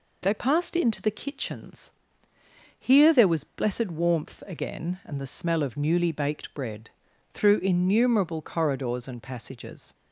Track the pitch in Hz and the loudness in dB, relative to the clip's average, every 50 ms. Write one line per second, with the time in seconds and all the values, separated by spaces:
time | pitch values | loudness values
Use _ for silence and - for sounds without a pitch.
0 | _ _ _ _ - 190 214 - - 247 294 339 349 - - 339 311 233 214 - | _ _ _ _ -2 -2 -2 0 0 2 2 2 0 0 -2 0 0 0 0 0
1 | - 214 208 - - 277 - - - - 139 113 - - - - - - _ _ | -2 -4 -4 -2 -10 -10 -8 -8 -8 -8 -8 -10 -10 -14 -14 -14 -16 -16 _ _
2 | _ _ _ _ _ _ _ _ _ _ _ - - - _ _ - - 262 277 | _ _ _ _ _ _ _ _ _ _ _ -20 -20 -20 _ _ 2 4 6 8
3 | 294 320 302 262 214 180 165 147 - _ _ - 214 214 - - 226 185 165 151 | 8 8 8 6 6 6 4 0 -2 _ _ -2 -2 -2 0 0 -2 -4 -2 0
4 | 170 170 170 156 - - - - - - 170 - 139 - - 117 - 170 180 185 | 2 2 2 0 -2 -8 -14 -16 -12 -12 -6 -6 -6 -6 -4 -4 -4 -4 -4 -6
5 | _ - 143 139 139 - - - - 170 165 160 151 127 - 143 147 151 170 175 | _ -8 -6 -6 -6 -6 -8 -4 -2 0 0 0 0 -2 -2 -2 0 2 2 2
6 | 175 170 156 - 147 143 151 - - - _ - 135 113 107 107 110 - _ _ | 2 0 -2 -2 -2 -2 -2 -4 -10 -12 _ -6 -6 -6 -6 -8 -12 -20 _ _
7 | _ _ _ _ _ _ _ - - 208 208 214 180 196 180 180 180 185 196 220 | _ _ _ _ _ _ _ 2 4 4 4 4 4 2 2 2 2 2 4 4
8 | 247 247 233 214 180 151 165 160 - - - 170 160 147 135 127 131 120 120 123 | 4 4 2 2 0 0 -4 -8 -8 -4 -2 0 2 2 0 0 0 -2 -2 -2
9 | 120 135 123 117 - - 127 123 - - 135 117 - 110 98 - - - - _ | -4 -6 -10 -10 -8 -10 -10 -8 -8 -10 -10 -10 -10 -12 -12 -14 -16 -18 -18 _
10 | _ _ | _ _